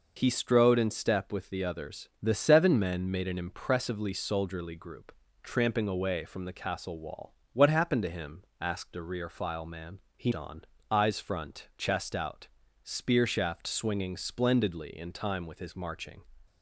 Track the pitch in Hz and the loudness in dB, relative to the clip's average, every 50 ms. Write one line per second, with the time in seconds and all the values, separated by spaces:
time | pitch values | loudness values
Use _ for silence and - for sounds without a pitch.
0 | _ _ _ - 131 127 - - - - 123 120 120 123 120 117 113 107 - - | _ _ _ 0 0 0 0 0 0 4 6 8 8 8 8 6 4 0 0 0
1 | - - 107 98 - _ 104 98 - - 98 95 92 90 85 85 73 73 - - | 2 2 2 2 0 _ -6 -6 -6 -4 -4 -2 -2 -2 -2 -4 -8 -10 -12 -14
2 | - _ _ _ - 110 110 - - - 151 160 165 190 160 113 95 92 90 90 | -18 _ _ _ 0 0 0 2 6 8 8 8 8 6 6 6 4 2 0 0
3 | 92 92 92 92 92 92 90 90 87 90 - - - - 127 123 - - 113 104 | 0 0 0 -2 -2 -2 -2 -4 -4 -6 -10 -8 -2 0 0 0 0 -4 -4 -2
4 | 107 101 92 - - - 104 98 98 90 95 90 85 85 85 82 - 87 76 55 | -2 -4 -4 -6 -4 -2 0 0 0 0 -4 -6 -6 -8 -10 -12 -12 -14 -14 -14
5 | - - - _ _ _ _ _ - - - 127 120 117 113 120 107 101 95 90 | -16 -20 -20 _ _ _ _ _ -18 -4 0 0 0 2 0 0 -2 0 0 0
6 | 95 95 92 82 80 - - 95 92 90 90 - - 95 87 - - 95 85 80 | 0 0 -2 -2 -4 -8 -8 -8 -8 -8 -10 -8 -6 -6 -6 -6 -6 -8 -8 -8
7 | 80 76 - - - - _ _ _ _ _ 120 139 147 156 160 175 - 147 123 | -8 -10 -10 -12 -14 -18 _ _ _ _ _ 6 6 6 6 2 2 2 0 0
8 | 95 82 87 85 80 71 78 92 - _ _ _ 85 87 85 - - - - 90 | 0 -2 -4 -6 -8 -10 -12 -14 -18 _ _ _ -4 -4 -4 -4 -8 -10 -10 -10
9 | 82 85 92 87 85 85 - - 95 85 82 80 80 82 82 80 80 82 95 95 | -6 -6 -6 -6 -6 -8 -6 -6 -4 -4 -4 -6 -6 -8 -10 -10 -12 -12 -14 -16
10 | _ _ _ _ - 123 113 87 71 - 76 82 - _ _ - _ _ 107 107 | _ _ _ _ -2 -2 -2 -2 -6 -10 -12 -14 -18 _ _ -20 _ _ 2 4
11 | 104 110 107 - - - 98 85 76 69 - - - - _ - - - 101 90 | 4 2 2 -2 -6 -4 -4 -4 -4 -8 -12 -18 -20 -20 _ -6 -2 -2 -2 -2
12 | - - - 90 80 73 - - - - _ _ _ _ _ _ _ - - - | -2 -4 -4 -4 -4 -6 -8 -12 -20 -20 _ _ _ _ _ _ _ -12 -12 -6
13 | - - 120 120 120 113 - 110 92 85 82 _ - - - - - 110 104 101 | 0 2 4 4 4 4 2 0 0 -2 -2 _ -8 -8 -6 -4 -2 -2 -2 -2
14 | 95 92 92 - - - - - 123 123 127 127 110 98 82 82 76 - - - | -2 -4 -6 -8 -8 -10 -2 0 2 4 4 4 4 2 -2 -4 -10 -10 -10 -10
15 | 85 87 - - - 104 98 92 87 82 78 - 92 85 - 92 90 85 80 - | -10 -10 -8 -6 -4 -2 -2 -2 -4 -8 -8 -10 -12 -10 -8 -8 -6 -6 -6 -8
16 | - 80 76 - - - - - - _ _ _ | -12 -14 -14 -18 -20 -20 -20 -20 -20 _ _ _